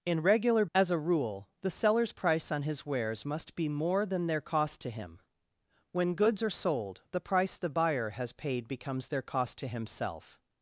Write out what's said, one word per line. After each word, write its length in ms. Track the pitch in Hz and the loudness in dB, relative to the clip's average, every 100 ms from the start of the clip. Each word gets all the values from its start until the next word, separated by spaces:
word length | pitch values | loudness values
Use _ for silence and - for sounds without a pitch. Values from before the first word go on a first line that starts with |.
In 200 | - 165 | 0 2
regular 420 | 165 220 240 226 196 | 6 6 6 4 4
as 160 | 190 180 | 4 4
a 80 | 170 | 2
rule, 500 | 156 170 117 98 101 _ | 2 2 2 -4 -12 _
the 80 | 185 | -6
seller's 420 | - 214 226 233 | 2 2 4 0
price 400 | - 180 160 - | 0 2 2 0
on 120 | 147 | -2
his 200 | 143 147 | -2 -4
wares 400 | 147 131 110 110 | -2 0 0 -2
must 320 | 143 156 - - | -4 -6 -6 -4
be 140 | 156 | -2
more 340 | 147 165 190 | 0 0 0
than 220 | 208 185 170 | 0 0 0
their 160 | 156 | -2
cost 400 | - 156 151 - | 0 0 0 -4
to 80 | 127 | -8
him; 300 | 110 90 85 _ _ _ _ _ _ _ | -8 -10 -14 _ _ _ _ _ _ _
when 220 | 175 175 | -2 0
goods 280 | 170 214 208 | 4 2 2
are 80 | 220 | -2
sold, 500 | - 185 135 101 90 _ | -2 0 0 -2 -10 _
the 80 | 180 | -8
price 360 | - 185 190 - | 0 0 0 -4
the 140 | 170 | -4
buyer 400 | 147 165 139 110 | 0 0 0 -2
has 240 | 110 123 | -4 -6
paid 340 | - 147 123 117 | -4 -2 -2 -4
becomes 400 | - 147 131 - | -8 -4 -6 -2
their 140 | 139 | -6
cost 340 | - 135 123 - | -2 -2 -2 -4
to 80 | 131 | -6
himself. 720 | 117 110 - 107 80 - - _ _ | -6 -6 -4 -6 -6 -16 -20 _ _